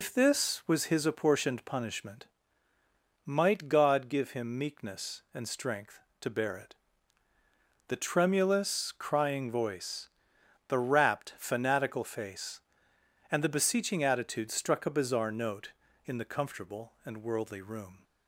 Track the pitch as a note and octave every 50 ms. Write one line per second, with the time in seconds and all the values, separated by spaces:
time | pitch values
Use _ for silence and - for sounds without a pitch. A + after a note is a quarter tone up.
0 | - - - B3 B3+ C#4+ C#4+ - - - - - - - D#3+ D3+ - - E3 D#3
1 | D3 D#3 D3+ - - D#3 C#3+ - - C#3+ B2+ A2+ - - - B2+ A#2 G#2+ - -
2 | - G2+ G2+ A#2 - _ _ _ _ _ _ _ _ _ _ _ _ _ _ _
3 | _ _ _ _ _ - C#3 D3+ E3 F#3+ G#3+ - D#3 C#3 D#3 D3+ D3 C#3+ C#3 C3+
4 | B2+ A#2+ C#3+ C#3 C3 - - C3 A#2+ A#2 A#2+ B2+ C#3+ D3 - - - G#2 F#2+ -
5 | - - - - _ _ - C3+ A#2 - - - - C3 A2 G2+ G#2 - - -
6 | _ _ _ _ - B2 G#2+ A2+ A2 G#2 F#2 F#2+ G2+ _ - _ _ _ _ _
7 | _ _ _ _ _ _ _ _ _ _ _ _ _ _ _ _ _ - B2+ -
8 | - - - F3+ F3 F#3 G3 F#3+ F#3+ F#3+ G3 G3+ G3+ - - - - - - _
9 | - - D3+ D3 D3 C#3+ C#3 C#3 C3 A#2+ A2+ A#2+ A#2 G#2+ F#2+ F2 - - - -
10 | - _ _ _ _ _ _ _ _ _ _ _ _ - C3+ B2+ B2 B2+ C#3+ D3
11 | D3 A#2+ G#2 - - - - - - - B2+ A#2+ B2 C3 C3+ C#3 C3+ B2+ - B2+
12 | A2 - - B2 G#2+ G2 F#2+ - - - - - _ _ _ _ _ _ _ _
13 | _ _ _ _ _ _ D#3+ D3+ D3 D#3+ D3 D3 - - - A#3+ G#3 - G#3+ E3+
14 | C#3+ C#3 C3 B2 A#2 - - A#2 A2 A2+ - - - - D#3 - - E3 C#3+ D3+
15 | C3+ A#2+ B2+ A#2 A2 A2 G#2+ A2+ A#2 A2 G2+ G2+ - - - _ _ _ _ _
16 | _ - C3 A#2 A#2 _ - - C#3+ C3+ - - G2 F2 G2+ G#2+ A2+ A2 _ _
17 | _ - A2 G#2+ G#2+ A#2 A2+ A2 A2 G#2+ G#2 G2 F#2+ G2+ A2 A2 G2+ F#2 F#2 F#2+
18 | _ _ _ _ _